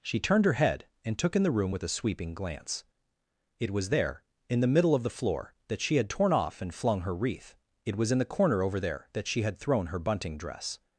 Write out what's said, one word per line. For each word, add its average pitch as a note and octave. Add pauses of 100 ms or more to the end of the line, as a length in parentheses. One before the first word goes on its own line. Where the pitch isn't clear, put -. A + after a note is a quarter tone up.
She -
turned G3+
her F3+
head A2 (180)
and A2
took -
in G3
the F3+
room G2
with F#2
a E2+
sweeping E2+
glance. - (760)
It G#2+
was G2
there, F2 (240)
in B2
the B2+
middle E3
of A#2+
the A#2
floor, E2 (140)
that -
she -
had A2+
torn G3
off F2
and F2+
flung G#2+
her F2+
wreath; F#2+ (300)
it G2+
was A2+
in B2+
the B2+
corner C3+
over F#2+
there D#2+
that G#2+
she A#2
had G#2
thrown A2
her E2+
bunting F2
dress. - (180)